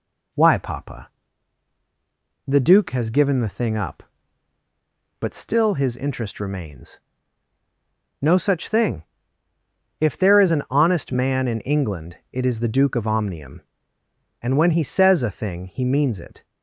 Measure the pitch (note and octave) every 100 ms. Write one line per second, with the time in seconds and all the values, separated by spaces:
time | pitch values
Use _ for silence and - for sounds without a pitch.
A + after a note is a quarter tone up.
0 | _ _ _ - D#3+ G#2+ - D2+ - A#1+
1 | - _ _ _ _ _ _ _ _ _
2 | _ _ _ _ - C#3 B2+ G3 - C3
3 | A2 B2 C#3 C3+ A2 - A#2+ A2 E2+ -
4 | - _ _ _ _ _ _ _ _ _
5 | _ _ A2 - - A3+ A3 D3+ C3+ A#2+
6 | C#3+ - G#2+ - G2 G2 D#2 C2 - -
7 | _ _ _ _ _ _ _ _ _ _
8 | _ _ D3 F3+ - F3 - A3 G#3 D#2+
9 | - _ _ _ _ _ _ _ _ _
10 | D#3 - F#3+ G#3 F#3+ D#3 - C#3 E3 F3+
11 | - B2+ C3 C3 B2+ A2+ - D3+ B2 F2+
12 | D#2+ - _ B2+ B2+ A2+ A2+ B2 C#3 B2+
13 | G#2+ A2 G#2 E2 C#2 D#2+ _ _ _ _
14 | _ _ _ _ A#2+ C3+ E3+ E3+ D3+ -
15 | F#3+ F3+ A2+ - G#2 F2 F#2 - B2+ C#3
16 | C#3+ F#2+ B1 - _ _